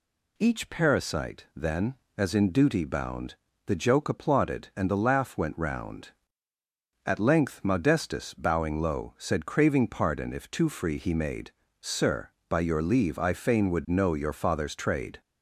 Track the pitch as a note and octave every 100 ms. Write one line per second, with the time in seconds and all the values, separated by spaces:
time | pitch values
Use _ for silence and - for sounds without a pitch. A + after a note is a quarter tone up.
0 | _ _ _ _ A3+ A3+ - - D#3+ A2
1 | - E2 B1 G#1 - - D#2 D#2+ A2 C3+
2 | _ - G2 G#2 G2+ F2 C#3 G2 D2 D2+
3 | B1+ B1 B1+ - _ _ - F#2 A#2+ C#3
4 | - A#2+ - C3+ E2 B1+ - - F#2+ G2+
5 | A#2 C3+ B2+ - D#2+ - D#2+ B1+ A1 G#1+
6 | - _ _ _ _ _ _ _ _ _
7 | - F#2+ A2 D#3+ B2 - G2 F#2 G#2 D#3+
8 | - D2 - - E2+ E2 D#2 D2+ D#2+ C#2
9 | A#1 _ - F#2+ - - D3+ C#3 A2+ -
10 | F#2 C2+ B1 C2 - - D#3+ - F2 D2
11 | F2+ D#2+ D2+ A#1 - _ _ _ - -
12 | C#3 B1+ - _ _ E2+ E2+ D#2 E2 B2+
13 | F2 C#2+ F2 F2+ - A2+ G2 E2+ C#2+ F2
14 | F#2+ D2+ D2 - F#2 D#2 D2 - - D#2
15 | A1+ - _ _